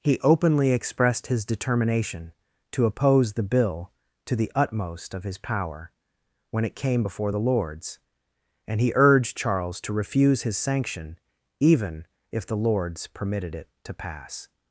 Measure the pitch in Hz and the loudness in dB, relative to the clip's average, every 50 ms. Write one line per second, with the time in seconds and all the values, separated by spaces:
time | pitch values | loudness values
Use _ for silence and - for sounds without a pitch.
0 | _ 147 135 - - 139 160 156 175 165 151 143 139 131 127 123 - - - - | _ 2 0 4 4 4 4 6 6 4 4 4 4 4 2 2 0 -6 0 2
1 | 123 123 120 - - - 127 117 104 - 113 - - 131 123 120 113 117 113 117 | 2 2 2 0 -4 -2 -2 -2 0 -2 -4 -4 -2 -2 0 2 2 2 2 0
2 | 110 - - 82 82 82 _ _ _ _ _ _ _ _ - - 120 110 - - | -2 -4 -8 -10 -12 -14 _ _ _ _ _ _ _ _ 0 2 2 2 2 2
3 | 143 139 135 135 127 107 101 120 107 98 123 127 120 101 80 85 90 - _ _ | 4 6 6 6 4 4 0 -4 -2 2 2 2 2 2 -2 -6 -10 -14 _ _
4 | _ _ _ _ _ - 131 107 113 - - 135 143 - 107 107 95 85 85 85 | _ _ _ _ _ -4 0 0 0 0 2 0 0 0 0 -4 -4 -4 -6 -10
5 | - - - 92 87 101 90 - - - 113 101 92 82 76 78 82 - _ _ | -12 -10 -10 -8 -6 -6 -8 -8 -8 -4 -4 -4 -4 -4 -6 -10 -14 -16 _ _
6 | _ _ _ _ _ _ _ _ _ _ - 110 110 107 _ - - 135 123 120 | _ _ _ _ _ _ _ _ _ _ -2 -2 -2 -2 _ -4 -2 0 0 0
7 | 110 98 - - 107 104 104 104 110 123 131 117 90 78 78 80 - - - _ | 0 -2 -4 -2 -2 -2 0 0 0 2 0 0 0 -2 -6 -10 -12 -14 -16 _
8 | _ _ _ _ _ _ _ _ _ _ _ _ _ - 110 107 123 123 - 131 | _ _ _ _ _ _ _ _ _ _ _ _ _ -4 -2 0 0 2 4 6
9 | 139 143 139 135 120 - - - - 120 101 92 90 90 90 - - - 104 104 | 6 8 6 6 2 -2 -8 -4 -2 -2 -2 0 -2 -4 -8 -8 -8 -4 -4 -4
10 | 101 - - 139 139 139 139 123 - 117 101 - - 135 139 139 123 - - 90 | -4 -2 0 2 4 4 2 2 -2 -4 -4 -4 -4 -2 -2 -2 -4 -6 -8 -10
11 | 80 78 85 _ _ _ _ _ _ _ _ _ 139 160 165 123 107 87 80 78 | -12 -12 -14 _ _ _ _ _ _ _ _ _ 4 4 4 4 2 -6 -8 -10
12 | 80 _ _ _ _ _ - 110 - - 113 104 110 117 107 101 87 87 85 - | -14 _ _ _ _ _ -8 -8 -4 -4 -4 0 0 0 0 0 -2 -4 -6 -10
13 | - - _ - 104 98 104 101 92 82 78 80 - _ _ _ _ - 92 - | -14 -16 _ -8 -6 -4 -4 -4 -4 -6 -8 -10 -12 _ _ _ _ -12 -12 -10
14 | - 90 80 76 65 - - - - _ _ _ _ _ | -10 -10 -10 -12 -14 -14 -16 -16 -16 _ _ _ _ _